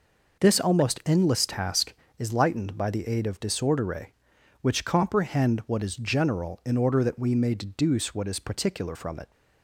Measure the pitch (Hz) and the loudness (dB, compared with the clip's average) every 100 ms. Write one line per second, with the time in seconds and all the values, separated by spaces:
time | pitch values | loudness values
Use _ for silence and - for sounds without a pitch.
0 | _ _ _ _ 196 - - 180 131 - | _ _ _ _ 4 4 2 4 4 0
1 | - 165 180 120 - - 95 - - - | 2 4 4 2 -2 -2 -2 -2 -4 -8
2 | _ - 117 117 156 117 98 101 104 107 | _ -8 -2 2 2 2 -6 -2 -2 -2
3 | 107 113 107 98 107 - 127 147 98 71 | -2 -2 -2 -4 -6 -2 0 0 -2 -6
4 | - _ _ _ _ _ 131 - - 175 | -10 _ _ _ _ _ -2 -2 0 0
5 | 196 214 160 143 127 113 - 113 101 92 | 2 0 0 2 2 0 -2 -4 -4 -6
6 | 107 127 156 95 85 95 123 120 123 131 | -2 0 0 0 -4 -8 -4 0 2 2
7 | 123 123 123 120 120 107 101 - 156 123 | 0 0 0 2 2 -2 -6 -2 0 2
8 | - 104 101 95 - 104 98 - 85 82 | -2 -4 -4 -6 -6 -4 -4 -4 -8 -6
9 | 85 78 - _ _ _ | -8 -8 -14 _ _ _